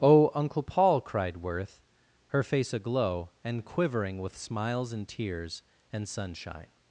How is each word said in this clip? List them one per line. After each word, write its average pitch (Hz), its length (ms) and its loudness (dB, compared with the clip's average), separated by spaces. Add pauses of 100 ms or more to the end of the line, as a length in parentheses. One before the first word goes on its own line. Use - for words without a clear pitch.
"Oh, 151 300 10
Uncle 147 300 -2
Paul," 185 360 4
cried 92 380 -2
Worth, 87 460 -6 (460)
her 139 120 2
face 135 320 0
aglow 104 560 -2 (140)
and 117 200 -6
quivering 113 540 -2
with 95 180 -6
smiles 117 560 -4
and 107 160 -6
tears 85 540 -6 (320)
and 107 160 -6
sunshine. 87 560 -8 (240)